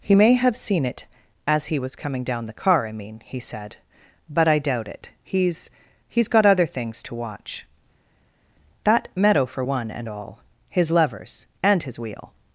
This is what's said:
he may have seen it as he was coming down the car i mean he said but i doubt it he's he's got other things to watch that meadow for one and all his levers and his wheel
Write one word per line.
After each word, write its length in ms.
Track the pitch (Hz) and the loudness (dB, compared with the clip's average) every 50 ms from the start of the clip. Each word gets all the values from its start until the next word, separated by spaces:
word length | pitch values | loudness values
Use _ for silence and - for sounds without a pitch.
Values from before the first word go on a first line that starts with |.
| _ | _
he 120 | - 196 | 4 6
may 200 | 196 208 226 254 | 6 8 6 4
have 220 | 240 240 254 214 | 4 2 0 0
seen 300 | - - - 202 170 135 | 0 -2 -2 0 0 0
it 200 | 127 - - - _ _ _ _ _ _ _ _ | -2 -4 -8 -14 _ _ _ _ _ _ _ _
as 200 | - 156 151 - | 0 0 0 0
he 120 | - 160 | -2 -2
was 180 | 143 123 131 - | -2 -2 -4 -6
coming 280 | - - 143 135 127 123 | -6 -6 -6 -4 -4 -4
down 220 | 131 123 120 117 | -4 -4 -4 -6
the 80 | 110 - | -8 -12
car 340 | - - 190 180 139 113 | -2 2 2 2 2 0
i 60 | 110 110 | -4 -8
mean 280 | 107 101 107 110 110 - | -8 -10 -10 -12 -16 -14
he 140 | - - 127 | -10 -8 -4
said 360 | - - - 107 104 104 - _ _ _ _ _ _ _ _ _ _ - | -4 -4 -4 -6 -10 -12 -14 _ _ _ _ _ _ _ _ _ _ -4
but 180 | 147 165 165 | 0 2 4
i 100 | 160 151 | 4 4
doubt 300 | 151 139 147 131 120 110 | 2 2 0 -2 -2 -4
it 220 | - 80 - - - _ _ | -8 -12 -14 -16 -20 _ _
he's 480 | _ - - 190 185 180 165 - - - _ _ _ _ _ _ _ | _ -4 0 0 0 0 0 -2 -6 -8 _ _ _ _ _ _ _
he's 220 | _ - 233 233 233 | _ 0 0 0 4
got 160 | - 220 208 | 4 4 6
other 200 | 202 196 180 175 | 6 6 4 2
things 360 | 151 - 131 117 117 110 - - | 0 -2 -6 -6 -6 -6 -8 -8
to 120 | - 123 | -8 -6
watch 500 | 117 117 110 104 - _ - - - - _ _ _ _ _ _ _ _ _ _ _ _ _ _ _ _ _ _ _ _ _ _ _ _ | -6 -6 -8 -8 -10 _ -12 -14 -14 -14 _ _ _ _ _ _ _ _ _ _ _ _ _ _ _ _ _ _ _ _ _ _ _ _
that 260 | 202 226 - - - _ | 2 2 2 0 -4 _
meadow 300 | 185 196 208 196 151 131 | 2 4 4 4 4 2
for 180 | 127 - 135 | 0 -2 -4
one 300 | 127 131 139 127 117 113 | -2 -2 -2 -2 -4 -6
and 180 | - - 117 | -8 -8 -8
all 340 | 113 104 104 101 - 107 _ _ _ _ _ _ _ | -8 -8 -8 -10 -12 -14 _ _ _ _ _ _ _
his 220 | - 185 170 147 | 0 0 0 2
levers 560 | 165 170 160 127 117 - - - - - - _ _ _ | 4 2 2 2 0 -10 -4 -4 -4 -4 -4 _ _ _
and 200 | - 202 202 175 | 0 2 2 2
his 160 | - 139 113 - | 0 -4 -6 -6
wheel 360 | 117 110 101 - - - _ _ _ _ | -6 -8 -8 -10 -14 -18 _ _ _ _